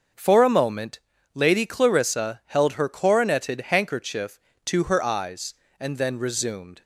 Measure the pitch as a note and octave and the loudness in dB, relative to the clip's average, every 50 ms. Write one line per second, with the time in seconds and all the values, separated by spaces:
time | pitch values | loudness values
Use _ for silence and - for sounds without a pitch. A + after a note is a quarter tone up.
0 | _ _ _ - - F#3 G3 A3 B3 B3+ A#3 F3 B2+ A2+ G#2+ G#2 A2 A#2 - _ | _ _ _ -4 2 4 6 6 6 6 4 2 2 2 -2 -6 -10 -10 -12 _
1 | _ _ _ _ _ _ _ C#3 C#3+ D#3 F3+ G#3+ A3+ - - - B3+ B3 G3+ D3 | _ _ _ _ _ _ _ 2 2 4 4 2 0 -6 0 0 2 4 4 2
2 | A#2+ - - A#2+ A2 A2 A2+ - _ _ - C#3+ D3 C#3 - - D3 C3 - - | 0 0 -2 -4 -4 -6 -8 -12 _ _ 2 2 2 2 2 -2 -4 -4 -4 0
3 | - F#3+ G#3 A3+ A#3+ G#3 D3+ C3 - - B2+ B2+ - - F3 F#3 G#3 - D3 B2 | 2 2 4 4 2 0 -2 -2 -2 -4 -8 -8 -4 0 0 0 0 -2 -6 -8
4 | - - - A2 G2+ G#2 - _ _ _ _ _ _ - - F3 E3+ - F#3+ F3 | -8 -6 -6 -6 -6 -6 -10 _ _ _ _ _ _ -2 -2 -2 0 2 0 0
5 | - A#2+ A2 G2+ F#2+ F2+ F#2 F#2 - - - _ _ _ _ _ C3 C#3 C#3+ B2+ | 0 0 -2 -2 -4 -8 -10 -12 -12 -14 -14 _ _ _ _ _ -8 -8 -4 -4
6 | C3 C3 C3 A#2 B2 B2 A#2+ A2+ B2 A#2 G#2+ F#2+ F2+ F2+ F2+ - _ | -4 -4 -2 -4 -4 -4 -4 -4 -4 -4 -6 -8 -14 -16 -20 -20 _